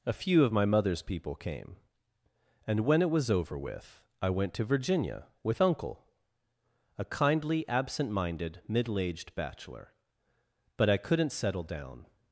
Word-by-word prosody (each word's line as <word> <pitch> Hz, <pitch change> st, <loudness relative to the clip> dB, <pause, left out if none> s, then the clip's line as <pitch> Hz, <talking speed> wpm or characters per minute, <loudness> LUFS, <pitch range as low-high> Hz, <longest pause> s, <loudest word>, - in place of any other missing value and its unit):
A -, -, -1 dB
few 175 Hz, -5 st, +5 dB
of 120 Hz, -5 st, +3 dB
my 105 Hz, -2 st, +3 dB
mother's 100 Hz, -5 st, +3 dB
people 85 Hz, -7 st, -6 dB
came, -, -, -9 dB, 0.9 s
and 110 Hz, +1 st, 0 dB
when 155 Hz, +3 st, +6 dB
it 180 Hz, -, +3 dB
was 155 Hz, -7 st, +1 dB
over 85 Hz, -7 st, 0 dB
with 70 Hz, -, -11 dB, 0.2 s
I 95 Hz, -, +1 dB
went 95 Hz, 0 st, -1 dB
to 115 Hz, -, -2 dB
Virginia 140 Hz, -, 0 dB, 0.2 s
with 110 Hz, +1 st, -1 dB
uncle, 185 Hz, -4 st, +1 dB, 0.9 s
a -, -, -4 dB
kindly, 155 Hz, +2 st, +1 dB
absent 130 Hz, 0 st, -1 dB
minded, 85 Hz, -3 st, -3 dB
middle 110 Hz, -2 st, 0 dB
aged 90 Hz, -3 st, -5 dB
bachelor. -, -, -9 dB, 0.8 s
But 110 Hz, -, +4 dB
I 100 Hz, -1 st, +5 dB
couldn't 165 Hz, -, +1 dB
settle 95 Hz, -7 st, -2 dB
down. 70 Hz, -6 st, -11 dB
110 Hz, 150 wpm, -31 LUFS, 90-145 Hz, 0.9 s, when